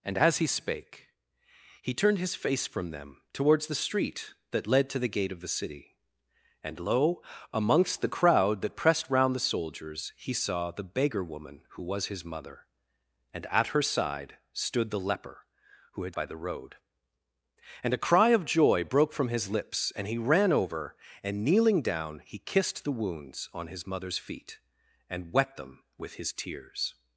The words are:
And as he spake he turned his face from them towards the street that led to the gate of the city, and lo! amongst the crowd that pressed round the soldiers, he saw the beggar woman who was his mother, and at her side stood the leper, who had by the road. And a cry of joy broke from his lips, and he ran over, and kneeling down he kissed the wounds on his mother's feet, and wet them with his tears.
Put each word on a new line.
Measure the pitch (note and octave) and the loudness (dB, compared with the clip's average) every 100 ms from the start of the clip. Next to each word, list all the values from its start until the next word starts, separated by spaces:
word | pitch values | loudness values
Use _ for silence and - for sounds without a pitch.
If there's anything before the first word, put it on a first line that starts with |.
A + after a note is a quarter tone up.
And | - F#2 | -4 2
as | D#3+ D#3+ | 4 4
he | D#3 | -2
spake | - - D#2 - - _ _ _ _ _ _ - - | -2 -4 -6 -8 -20 _ _ _ _ _ _ -20 -8
he | - | -6
turned | B2+ G#3 G3+ | 2 2 4
his | F3+ | -2
face | - C3 C3+ - | -2 -2 -2 -2
from | - F2 | -4 -4
them | D2+ D2 C#2 _ | -6 -12 -18 _
towards | - C#3+ D3+ - | 0 4 4 2
the | |
street | D3+ - G#3 A#2+ - - - _ | -6 -2 -2 -2 -4 -16 -18 _
that | A2+ G#2 | -4 4
led | C3 C#3 | 2 2
to | B2+ | -2
the | A#2+ | -2
gate | G2+ F#2+ | 0 -2
of | F2+ | -4
the | F2 | -6
city, | - F#2 D2 - _ _ _ _ _ _ _ | -6 -6 -8 -16 _ _ _ _ _ _ _
and | - D#2 | -10 -6
lo! | F2+ A#2+ D#3 F3 - - - | 0 4 4 0 -10 -18 -6
amongst | A#2 G#2+ D3 F#3 - | 0 4 4 4 0
the | B2 | -2
crowd | - F3 B2+ G2 G#2 | 4 6 6 4 0
that | G2+ | -4
pressed | - D#3+ D#3+ - | 2 2 2 2
round | C3 C3 | 2 4
the | B2+ | 2
soldiers, | - G2+ D#2+ - D#2 D2+ - _ | -2 -2 -4 -6 -10 -10 -12 _
he | - | -6
saw | B2 - F2 F2 | -4 -2 -2 -2
the | E2+ | -4
beggar | F#2 B2+ C#3+ G#2+ | -6 0 0 0
woman | F2 D2+ D2 C#2+ _ | -4 -8 -10 -14 _
who | - | -10
was | F2 G2 - | -4 -4 -4
his | G2 | -6
mother, | E2+ D#2+ C#2 C#2 _ _ _ _ _ _ _ | -6 -8 -10 -16 _ _ _ _ _ _ _
and | F2+ - | -10 0
at | G#2 A#2 | 0 2
her | D3 | 0
side | C#3 - E2 C#2+ C#2+ - _ | 0 0 -2 -4 -10 -16 _
stood | - - A#2+ A2 | -8 -2 0 0
the | G#2 | -2
leper, | F#2+ F#2+ - C2 _ _ _ - _ | -2 -4 -6 -18 _ _ _ -20 _
who | - | -8
had | F#2 | -6
by | F2+ | -4
the | D2+ D#2+ | -6 -6
road. | F2 D#2 C2 - _ _ _ _ _ _ _ _ - - | -6 -6 -10 -18 _ _ _ _ _ _ _ _ -20 -6
And | A#2+ | -2
a | B2 | -2
cry | - F3 A#3 | 4 6 6
of | A3+ | 4
joy | D#3 E3 C#3+ F#2 | 2 4 6 6
broke | E2+ C3+ D3 | 4 2 2
from | - B2+ | 2 0
his | A#2+ G2 | 0 0
lips, | G#2 - - - - | -2 -2 -6 -6 -6
and | G2+ | -4
he | A#2 | -2
ran | A#2 E3 G3+ | 2 4 4
over, | C3+ F2+ E2 D2+ _ - - | 2 2 -4 -8 _ -20 -8
and | G2+ G#2 | -4 0
kneeling | A#2 G3+ A3+ G3 | 4 6 6 4
down | A2+ E2 D#2 D2+ | 0 -2 -4 -8
he | - G2+ | -12 -12
kissed | - G3 F#3 - | 0 0 0 -4
the | D3 | -4
wounds | B2 G#2 E2 C#2+ - - | -2 -2 -4 -10 -14 -10
on | F2+ E2 | -8 -8
his | F2 | -8
mother's | - F#2+ F2+ - | -6 -6 -4 -8
feet, | - D#2+ - - _ _ _ _ _ | -8 -10 -10 -20 _ _ _ _ _
and | F2+ E2+ | -8 0
wet | A2 C3+ - | 0 0 -6
them | C2+ C2+ _ - | -12 -14 _ -12
with | E2 | -12
his | - E2 | -8 -8
tears. | - - D2 C2 - A2 _ _ | -8 -8 -10 -12 -8 -8 _ _